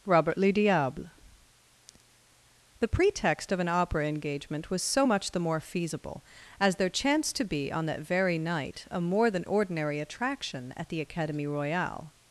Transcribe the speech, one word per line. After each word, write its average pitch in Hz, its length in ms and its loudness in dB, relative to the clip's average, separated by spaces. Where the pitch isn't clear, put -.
Robert 165 320 4
le 196 140 6
Diable 175 600 2
The 233 80 0
pretext 320 640 2
of 185 80 0
an 180 80 0
opera 170 400 2
engagement 151 640 -4
was 185 100 -2
so - 240 2
much 214 280 2
the 185 80 -4
more 160 200 0
feasible, - 640 -6
as 196 160 4
there 185 140 2
chanced 294 460 0
to 262 80 0
be 143 280 -2
on 160 140 -2
that 151 140 -4
very 180 360 0
night 160 540 -4
a 180 100 -2
more 202 300 2
than 175 140 -4
ordinary 165 540 0
attraction 151 800 -6
at 156 140 -10
the 160 120 -4
Académie 147 480 -4
Royale. 147 600 -4